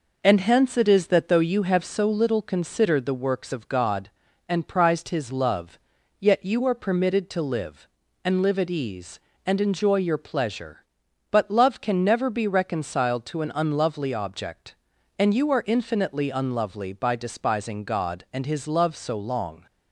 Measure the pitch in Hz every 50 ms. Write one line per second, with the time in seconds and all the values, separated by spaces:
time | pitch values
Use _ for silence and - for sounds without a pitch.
0 | _ _ _ _ - 196 208 196 185 202 233 262 269 254 - 247 220 208 202 190
1 | 170 - 180 170 - - 180 170 165 170 185 208 196 180 190 180 175 - - -
2 | 208 214 214 208 226 226 220 220 - - 196 180 165 - - - 226 170 160 139
3 | 123 139 135 123 127 135 131 - - - 139 117 - _ 135 127 120 110 101 98
4 | 98 - _ _ _ _ _ _ _ - 175 170 160 - - 185 170 165 170 165
5 | - - 180 160 139 113 131 131 131 123 104 90 85 90 - _ _ _ _ _
6 | _ _ _ _ 190 202 196 - - 185 214 240 254 262 247 240 - 196 185 180
7 | 185 185 180 196 180 _ - 175 156 139 127 113 90 78 73 - - _ _ _
8 | _ _ _ _ _ 180 185 185 185 196 196 190 180 170 180 160 131 107 92 92
9 | 87 - - - _ _ _ _ _ 185 196 190 208 202 196 - 208 202 196 196
10 | 185 170 160 151 _ - - 147 123 110 - - 85 78 76 - _ _ _ _
11 | _ _ _ _ _ _ - 214 202 - 202 226 247 269 247 - - - 196 180
12 | 180 196 220 226 262 262 208 240 220 208 185 190 185 - 180 160 151 - - 143
13 | 127 123 123 120 - - - 160 156 151 - 151 160 156 147 147 151 160 147 151
14 | 143 135 123 110 101 95 - - 104 87 82 _ _ - _ _ _ _ _ _
15 | _ _ _ - 202 208 202 240 294 302 277 247 - - 226 247 220 - 233 208
16 | 190 - - 143 147 139 123 131 135 131 123 117 110 98 95 107 98 95 98 -
17 | - 123 123 117 120 113 - - - 127 110 107 101 - 107 104 104 - 113 101
18 | 92 87 87 90 - _ - 135 131 139 151 143 - 151 156 165 175 170 156 -
19 | - - 117 104 101 113 127 120 98 82 80 78 - _ _ _ _ _